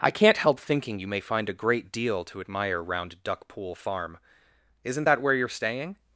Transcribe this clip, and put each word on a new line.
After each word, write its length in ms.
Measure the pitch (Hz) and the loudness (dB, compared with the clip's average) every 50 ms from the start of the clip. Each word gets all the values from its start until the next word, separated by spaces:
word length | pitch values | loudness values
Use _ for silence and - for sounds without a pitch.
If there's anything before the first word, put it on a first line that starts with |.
| - | 2
I 60 | 139 | 0
can't 280 | - - 208 214 214 | 4 6 6 6 6
help 220 | - - 156 135 - | 6 4 2 2 2
thinking 380 | - - 151 147 - 123 107 | 0 0 0 0 0 -4 -6
you 100 | 95 92 | -6 -4
may 120 | 101 104 101 | -4 -4 -4
find 280 | - - 113 110 107 | -2 -2 -2 -2 0
a 60 | 104 95 | -2 -6
great 380 | 90 110 113 120 117 95 95 | -2 0 0 0 0 -2 -8
deal 340 | - 113 117 117 104 90 85 | -6 -4 -2 0 0 -2 -4
to 160 | - - 98 | -6 -10 -10
admire 420 | 92 - 98 98 101 98 90 85 | -10 -6 -4 -2 -2 -2 -2 -4
round 400 | 85 87 90 87 90 90 - 90 _ | -4 -4 -4 -4 -4 -8 -12 -10 _
Duckpool 500 | 107 92 - - - - 113 98 92 85 | -6 -6 -6 -8 -16 -12 -10 -8 -10 -10
Farm. 440 | - - 104 98 92 87 82 82 - _ _ _ _ _ _ _ _ _ _ _ _ _ | -8 -6 -6 -4 -4 -6 -8 -10 -16 _ _ _ _ _ _ _ _ _ _ _ _ _
Isn't 220 | 123 127 151 151 | -6 -4 0 4
that 180 | 151 147 123 | 4 4 4
where 100 | 135 139 | 4 2
you're 160 | 135 131 123 117 | 2 2 0 -2
staying? 480 | - - 113 110 120 131 147 175 196 _ _ _ _ | -2 -4 -2 -2 -2 -4 -8 -8 -12 _ _ _ _